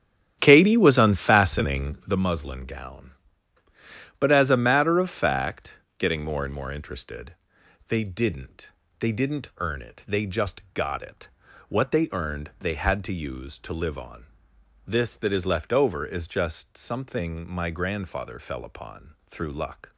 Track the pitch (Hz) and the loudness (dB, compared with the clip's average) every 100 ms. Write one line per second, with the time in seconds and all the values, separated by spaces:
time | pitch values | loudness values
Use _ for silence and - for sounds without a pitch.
0 | _ _ _ _ - 147 190 233 175 123 | _ _ _ _ 10 10 10 8 8 8
1 | 110 98 - 107 95 - 76 67 69 - | 6 4 6 6 6 2 0 -2 -4 -8
2 | - 95 92 85 71 65 65 67 65 67 | -4 -2 0 -2 -6 -10 -12 -12 -14 -18
3 | - _ _ _ _ _ _ _ - - | -20 _ _ _ _ _ _ _ -20 -20
4 | - _ 139 143 131 127 123 139 156 170 | -20 _ 4 6 6 4 4 4 4 2
5 | 185 - 80 67 69 - - - _ _ | 0 -2 0 0 -4 -8 -18 -20 _ _
6 | 90 78 76 73 69 71 67 73 - - | -2 -2 -4 -4 -4 -6 -8 -10 -10 -12
7 | - 58 - - _ _ _ _ _ 113 | -12 -14 -16 -20 _ _ _ _ _ -4
8 | 104 90 117 69 64 - - _ _ _ | -4 -2 -2 -2 -14 -18 -20 _ _ _
9 | 113 107 139 147 - - 85 71 58 - | -4 -2 -4 -4 -10 -8 -8 -8 -12 -20
10 | - 104 104 98 101 - - - 73 69 | -4 -4 -2 -2 -4 -6 -10 -6 -4 -6
11 | - - - _ _ - - 101 127 156 | -10 -18 -20 _ _ -20 -4 -2 2 0
12 | 165 92 78 73 73 _ 87 73 95 98 | 0 -2 -4 -6 -10 _ -4 -2 -2 -2
13 | 95 92 71 64 65 - - 82 82 69 | -4 -6 -6 -8 -12 -14 -8 -4 -4 -6
14 | 58 58 - _ _ _ _ _ - 117 | -12 -18 -20 _ _ _ _ _ -4 -2
15 | 117 - 107 95 87 82 - 127 135 76 | 0 -2 -2 -2 0 -2 0 2 2 0
16 | 71 87 80 95 85 - - - - 120 | -6 -8 -4 -4 -2 -4 -8 -8 -6 -6
17 | 131 - 85 82 82 90 87 82 90 104 | -6 -6 -6 -8 -8 -6 -6 -4 -4 -4
18 | 92 - 60 57 - 64 58 - 55 52 | -6 -8 -10 -12 -10 -10 -10 -16 -18 -18
19 | 78 _ _ - 80 71 76 - - | -20 _ _ -8 -8 -6 -8 -10 -20